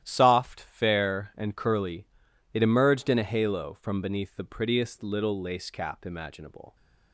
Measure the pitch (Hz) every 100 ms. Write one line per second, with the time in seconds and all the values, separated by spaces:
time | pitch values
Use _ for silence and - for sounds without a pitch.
0 | - - 127 123 131 - - - 110 104
1 | 98 95 104 - 107 - 113 107 95 85
2 | - _ _ _ _ 110 110 117 139 139
3 | - 120 95 110 107 95 73 78 - 98
4 | 95 101 98 - 90 - 113 120 117 -
5 | 104 104 107 101 90 90 - - 82 -
6 | 95 85 78 - 76 - - _ _ _
7 | _